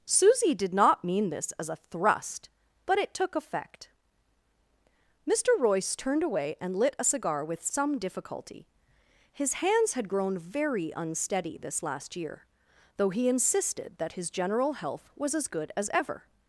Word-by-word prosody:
Susie 420 - +7
did 195 -4 -3
not 195 -2 +6
mean 195 +4 +1
this - - -4
as - - -5
a - - -6
thrust, - - -1 0.4
but 380 - +3
it 405 - 0
took 370 -3 -2
effect. 305 0 -6 1.4
Mister 455 +3 +3
Royce 195 - +2
turned 280 +5 -1
away 155 - -2
and 180 +1 -5
lit 275 +7 +2
a 235 - -1
cigar 175 - +2
with 165 +1 -7
some 280 0 0
difficulty. 185 -5 -9 0.7
His 280 -2 0
hands 435 +6 +3
had 245 -7 -4
grown 195 -1 -1
very 190 - -3
unsteady 165 +1 -3
this - - -4
last - - -6
year, - - -9 0.5
though 200 -1 +3
he 245 +6 0
insisted 395 - +2
that 160 0 -5
his 175 -3 -5
general 225 +11 0
health - - -8
was 290 +1 -2
as 315 -3 0
good 155 -2 -6
as 205 +1 -2
ever. 355 - -1
235 Hz, 160 wpm, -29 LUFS, 185-305 Hz, 1.4 s, Susie